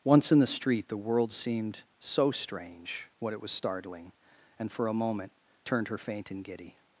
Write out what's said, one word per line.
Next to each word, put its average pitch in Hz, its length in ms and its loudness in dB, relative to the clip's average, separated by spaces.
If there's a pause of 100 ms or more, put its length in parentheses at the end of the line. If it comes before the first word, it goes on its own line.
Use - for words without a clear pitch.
Once 143 280 8
in 151 80 10
the 127 80 8
street 117 420 -2
the 110 80 -4
world 113 340 0
seemed 110 520 -4 (160)
so 143 320 2
strange 87 880 -10
what 110 140 -4
it 104 80 -10
was 107 100 -6
startling, 92 600 -6 (460)
and 110 140 -4
for 117 160 -2
a 110 60 0
moment 110 380 -2 (320)
turned 117 260 -2
her 110 80 -4
faint 107 340 -8
and 98 120 -8
giddy. 90 320 -14 (240)